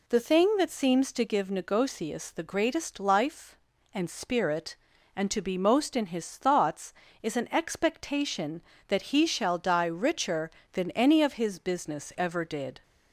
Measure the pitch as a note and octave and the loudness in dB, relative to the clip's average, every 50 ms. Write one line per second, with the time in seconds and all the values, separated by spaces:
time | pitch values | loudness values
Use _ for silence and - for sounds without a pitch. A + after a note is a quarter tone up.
0 | _ _ - A#3+ - - D#4 E4 F4+ G#4 A4 G4 F#4+ - - - - C4 B3+ C4 | _ _ 0 0 4 4 6 6 6 6 4 2 0 0 -2 0 2 4 4 4
1 | C4+ - - - A3+ - A3 G3+ G3 F#3 G3 F#3 E3+ - G3 G#3+ C4+ C4+ - - | 2 0 -2 -4 -2 0 0 -2 -2 -2 -4 -4 -2 0 0 0 0 0 -2 -6
2 | F3 D3 D3 D#3 - - _ - E3 - - G3+ G#3 B3 B3+ E4 D#4+ - _ - | -6 -6 -6 -8 -10 -10 _ -10 -10 -4 -2 0 0 0 0 -2 -6 -6 _ -4
3 | G3 G3+ G3 G3+ A#3+ D4+ - - - - - _ _ _ _ _ _ _ _ G#3 | 2 4 4 4 4 0 -4 -10 -20 -20 -20 _ _ _ _ _ _ _ _ -6
4 | F3 E3 - - - - B3 A#3+ G#3 D3+ D3+ E3 - - - _ _ _ _ _ | -6 -6 -6 -12 -8 -2 -2 0 0 0 -2 -4 -6 -10 -16 _ _ _ _ _
5 | _ _ _ F#3+ G3 G3 - A3 E3+ F#3+ F#3 F3+ F#3 G3+ A#3+ D4 D4 - - B3+ | _ _ _ -4 -2 -2 -2 -4 -4 -4 -4 2 2 4 4 4 2 -2 -4 -4
6 | A3 E3+ F3 E3+ - - - - - C4 D4 C4+ E3+ D3+ - - - - _ - | -4 -4 -8 -10 -10 -10 -16 -2 2 4 4 4 4 2 0 -6 -16 -18 _ -20
7 | - - _ _ - A3 - A#3+ - - - D4+ D#4+ - - - - D#4 D#4 - | -20 -20 _ _ -8 -4 -4 -4 -4 0 -2 -2 -2 -2 -4 0 0 0 0 -2
8 | - - C#4+ C#4+ C#4+ C#4+ - - E3 D3 D#3+ F3 _ _ _ _ _ - G3+ F#3+ | -8 -4 -4 -2 -2 -4 -4 -6 -6 -6 -6 -10 _ _ _ _ _ -4 -4 -4
9 | - - - D4 D#4+ D#4+ - - A3+ F3+ F3 E3+ - F#3 F3 F3 E3+ E3+ E3 E3+ | -2 0 2 2 2 2 0 -2 0 0 0 0 0 2 2 2 2 0 -2 0
10 | G#3+ D4 E4 - - - E3+ D#3 D#3+ D#3+ - - _ _ - F#3+ F3+ F3 - - | 0 -2 0 0 -4 -2 -2 -2 -4 -6 -10 -20 _ _ -6 -4 -4 -4 0 2
11 | A#3+ C#4 D#4+ D#4 D4+ C#4 - - A#3 G#3+ F#3 E3+ _ F#3 F3+ F3 - - D3+ C#3+ | 6 6 6 6 6 2 0 -2 -4 -4 -4 -4 _ -4 -4 -4 -4 -8 -8 -8
12 | - - - - F3+ F3 E3 F3 E3 E3 D#3 D3 C3+ C3 C3 - _ _ _ _ | -10 -12 -6 -4 -4 -2 -2 -4 -4 -4 -6 -8 -8 -8 -12 -14 _ _ _ _
13 | _ _ | _ _